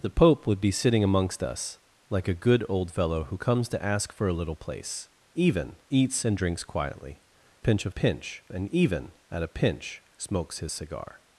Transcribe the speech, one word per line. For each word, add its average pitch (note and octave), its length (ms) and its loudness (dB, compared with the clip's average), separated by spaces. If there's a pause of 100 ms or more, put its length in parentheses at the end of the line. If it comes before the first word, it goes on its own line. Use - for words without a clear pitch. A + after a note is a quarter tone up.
The G#2 80 -4
Pope E3 380 6
would G#2 120 2
be G2+ 120 4
sitting A2+ 320 4
amongst F#2+ 400 2
us - 340 -8 (320)
like F#2+ 180 -2
a F#2+ 60 0
good A#2+ 340 2
old F#2 240 0
fellow E2 340 0
who F2+ 120 -6
comes A#2+ 320 0
to - 160 -4
ask G#2 260 -2
for - 160 -2
a F#2 60 2
little E2 220 -4
place, - 540 -12 (260)
even G2+ 400 2 (140)
eats C3 340 2
and G#2+ 120 2
drinks F2 260 -2
quietly, D2 580 -8 (380)
pinch G#2+ 260 0
of G2 100 -6
pinch, - 600 -2
and F#2+ 220 -6
even, F#2 400 0 (180)
at E2+ 120 -4
a D#2+ 60 -4
pinch, - 540 -2 (140)
smokes - 440 -6
his D#2 120 -8
cigar." - 520 -12 (160)